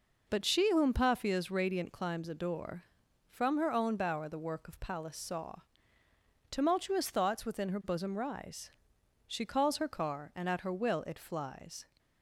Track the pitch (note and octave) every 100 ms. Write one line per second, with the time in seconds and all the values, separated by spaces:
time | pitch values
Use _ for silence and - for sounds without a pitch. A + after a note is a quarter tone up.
0 | _ _ _ G#3+ - - G#4 E4 C#4+ A#3
1 | B3+ A#3+ G#3 F#3 E3+ F#3+ F#3 F#3 - -
2 | F3+ E3+ E3 D#3+ F3 E3 - F3 - _
3 | _ _ _ - B3 D4 D#4+ A#3 A3+ G#3
4 | F3+ D#3 D#3 D#3+ D#3+ D#3+ - - - F3
5 | D#3 - - E3+ - - _ _ _ _
6 | _ _ _ _ _ - D4 F#4 - F#4+
7 | - A3 F#3+ A3 A3+ G#3+ G3 G3+ G3 F3
8 | G3 G3 C4+ A3 - - - _ _ _
9 | _ _ _ - A3 C4 C#4+ C#4+ D4+ -
10 | D#3 C#3+ D3 F3+ F3+ F3+ F#3+ F#3 A#3+ D#3+
11 | - - - E3 C3+ - E3 - - _
12 | _ _